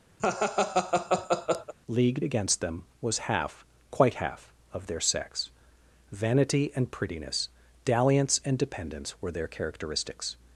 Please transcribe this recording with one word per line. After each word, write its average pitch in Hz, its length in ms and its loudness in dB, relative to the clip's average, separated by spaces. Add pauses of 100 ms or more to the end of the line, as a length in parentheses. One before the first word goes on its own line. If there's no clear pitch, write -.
(1900)
Leagued 123 380 2
against 123 380 0
them 82 240 -4 (160)
was - 300 -2
half 85 360 0 (240)
quite 127 240 6
half - 380 -6 (200)
of 95 140 -10
their 82 140 -6
sex. - 500 -4 (600)
Vanity 131 640 2
and 127 160 0
prettiness, 82 560 -6 (360)
dalliance 135 600 4
and 131 140 0
dependence 76 600 -6
were 87 120 -4
their 80 160 -4
characteristics. - 880 -6 (200)